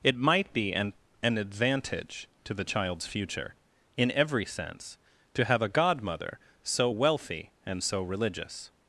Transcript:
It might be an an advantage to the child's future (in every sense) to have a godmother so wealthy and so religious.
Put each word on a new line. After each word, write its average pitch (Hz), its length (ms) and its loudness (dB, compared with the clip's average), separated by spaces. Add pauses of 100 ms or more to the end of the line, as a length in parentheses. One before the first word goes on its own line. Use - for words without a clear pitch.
It 131 140 4
might 160 340 2
be 101 220 0
an 101 200 0 (300)
an 117 140 4
advantage 107 880 -2 (160)
to 107 120 -6
the 98 80 -4
child's 90 420 -2
future - 500 -6 (400)
(in 123 140 4
every 139 380 2
sense) - 500 -10 (380)
to 123 100 4
have 113 160 4
a 107 80 2
godmother 127 680 0 (240)
so - 260 2
wealthy 117 640 0 (140)
and 92 180 -4
so 95 180 -2
religious. 92 680 -4 (160)